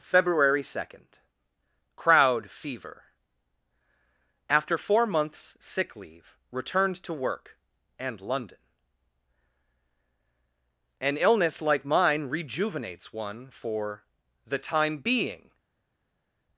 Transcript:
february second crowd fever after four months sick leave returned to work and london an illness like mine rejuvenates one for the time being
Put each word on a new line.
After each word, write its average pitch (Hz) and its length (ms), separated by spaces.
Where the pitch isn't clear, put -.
february 156 600
second - 560
crowd 131 540
fever 110 540
after 151 280
four 220 280
months 156 540
sick - 360
leave 85 420
returned 185 520
to 175 100
work 131 460
and 127 200
london 113 380
an 143 180
illness 175 440
like 151 240
mine 151 400
rejuvenates 139 880
one 110 360
for 107 540
the 135 140
time 156 380
being 143 540